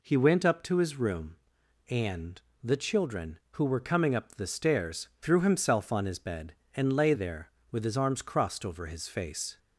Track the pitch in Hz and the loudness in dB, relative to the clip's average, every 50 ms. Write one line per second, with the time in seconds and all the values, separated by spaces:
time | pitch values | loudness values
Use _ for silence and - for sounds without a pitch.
0 | _ - 151 131 127 151 170 180 180 175 165 - - - 185 180 175 160 143 135 | _ 2 2 6 6 6 6 6 4 2 2 2 -2 -2 0 2 2 0 0 -2
1 | 120 107 90 82 80 78 80 _ _ _ _ _ _ _ _ _ _ - 123 120 | -2 0 0 -2 -8 -10 -14 _ _ _ _ _ _ _ _ _ _ -4 -2 -2
2 | 113 101 92 85 80 85 90 - _ _ _ _ - 117 139 139 - - - 208 | -2 -2 -4 -6 -8 -10 -12 -14 _ _ _ _ 0 0 0 0 0 0 0 0
3 | 185 135 107 92 82 80 80 - _ _ - - 151 135 131 131 131 - 175 170 | 0 0 -4 -6 -6 -8 -10 -14 _ _ -4 -2 0 0 0 -2 0 0 2 2
4 | 165 147 127 110 - _ - - 101 87 - - - 160 151 110 87 80 82 - | 4 2 2 0 -2 _ -10 -8 -8 -6 -6 0 2 2 2 2 0 -4 -8 -10
5 | - - _ _ - 156 170 180 175 202 190 - - - 120 107 - - 120 104 | -12 -12 _ _ 0 2 2 4 4 4 2 2 4 2 2 2 2 0 -2 -2
6 | 98 95 87 - _ 98 85 80 78 80 - _ _ _ _ 139 135 135 135 139 | 0 -2 -4 -6 _ -8 -8 -8 -8 -12 -16 _ _ _ _ -2 0 2 2 4
7 | 151 156 151 110 95 87 80 78 80 _ _ _ _ _ - 117 107 113 107 135 | 4 4 4 2 0 -4 -6 -8 -12 _ _ _ _ _ -6 -4 -2 -2 0 0
8 | 135 135 135 - - - - 156 120 90 - - - 98 85 87 85 82 82 82 | 0 0 0 -4 -6 -2 0 0 0 0 -2 -8 -8 -8 -8 -8 -10 -10 -8 -10
9 | - - - - 92 76 71 - - - - _ _ _ _ | -12 -8 -6 -6 -6 -6 -6 -8 -10 -10 -10 _ _ _ _